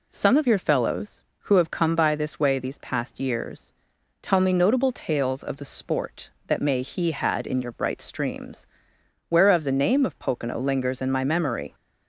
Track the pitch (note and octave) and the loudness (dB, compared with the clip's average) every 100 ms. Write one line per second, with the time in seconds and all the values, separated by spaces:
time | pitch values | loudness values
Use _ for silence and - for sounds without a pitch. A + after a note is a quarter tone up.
0 | _ - G3+ C4+ C4 G3+ - C#3 A#2+ E2+ | _ 0 2 4 4 2 2 2 2 -2
1 | G#3 - _ _ - G3 E3 - D#3+ E3 | -6 -14 _ _ 2 2 2 0 0 2
2 | D#3 D3+ D3+ - C#3+ C3+ B2+ - - B2+ | 2 0 -4 0 0 0 -4 -8 -4 -4
3 | A#2+ - C3 A#2 A2 - - _ _ _ | -4 -4 -2 -2 -4 -10 -18 _ _ _
4 | _ _ - F#3+ F#3+ F3+ F3+ B3 C4 - | _ _ 0 2 4 4 2 2 0 -2
5 | - D3 C3 C3+ - C#3+ C#3 - - C#3+ | -4 0 0 -2 -6 -8 -10 -12 -4 -4
6 | - - - _ - D3+ D3 C3 C3 - | -4 -12 -20 _ -6 -2 0 -2 -4 -2
7 | E3+ C#3+ A#2 F#2+ - B2+ B2 - A2 - | -2 0 -2 -2 -2 -4 -4 -4 -6 -4
8 | - - C#3 - - - _ _ _ _ | -10 -6 -6 -6 -12 -16 _ _ _ _
9 | _ _ _ E3 G3+ F3 D3 C3+ C#3+ C#4 | _ _ _ 4 6 4 2 0 2 2
10 | A3+ - - B2 A#2+ - C3+ C3+ B2+ B2+ | 0 -2 -4 -2 -4 -2 -2 0 -2 -2
11 | C3 C3 C3 E3 D3+ G#2 C#2+ _ _ _ | -2 0 0 0 -2 -4 -8 _ _ _